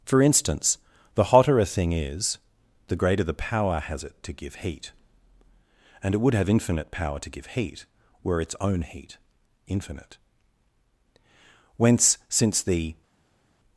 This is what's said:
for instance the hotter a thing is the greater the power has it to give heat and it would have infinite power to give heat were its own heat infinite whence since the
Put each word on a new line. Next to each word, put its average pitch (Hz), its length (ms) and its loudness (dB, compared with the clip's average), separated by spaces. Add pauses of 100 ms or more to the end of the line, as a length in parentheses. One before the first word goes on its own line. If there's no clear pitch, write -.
for 131 180 4
instance - 560 2 (380)
the 107 100 4
hotter 127 340 6
a 101 60 4
thing 87 280 0
is 78 440 -4 (500)
the 98 80 -2
greater 95 280 0
the 80 100 -2
power 101 460 -2
has - 240 -10
it - 200 -18
to 76 100 -12
give 71 220 -14
heat - 380 -10 (1080)
and 98 120 0
it 104 80 0
would 127 120 2
have 95 140 2
infinite 98 420 0
power 73 300 -6
to - 100 -14
give - 280 -12
heat 98 280 -8 (380)
were 87 160 0
its 82 220 -6
own 95 200 0
heat - 360 -14 (500)
infinite - 480 -8 (1600)
whence 117 420 4 (120)
since - 320 0
the 82 340 -2 (800)